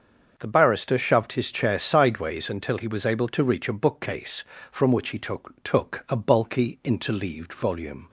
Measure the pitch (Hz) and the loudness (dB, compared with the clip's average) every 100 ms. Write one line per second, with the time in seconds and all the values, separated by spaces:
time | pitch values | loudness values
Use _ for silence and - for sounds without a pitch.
0 | _ _ _ _ 110 156 147 104 - 127 | _ _ _ _ 0 6 6 4 0 -2
1 | - 120 110 - - - 117 98 - 156 | 4 2 2 -4 -4 -2 0 0 2 4
2 | 131 110 80 80 - 101 - 113 113 107 | 4 2 -6 -4 -6 -6 -4 -4 -4 -2
3 | 113 113 120 - 131 98 - 107 147 - | -2 0 -2 0 0 0 -2 0 0 0
4 | - - - - - - - - 135 120 | -8 -8 -10 -14 -14 -20 -16 0 2 4
5 | - 107 - 98 - - - 117 - - | 0 -8 -6 -8 -10 -14 0 0 0 -14
6 | - 123 101 117 113 - 120 - 147 107 | -4 -4 4 4 4 0 -2 -4 -2 -2
7 | - 104 98 78 82 - 104 85 78 69 | -2 -4 -4 -8 -14 -4 -2 -2 -8 -12
8 | 82 | -16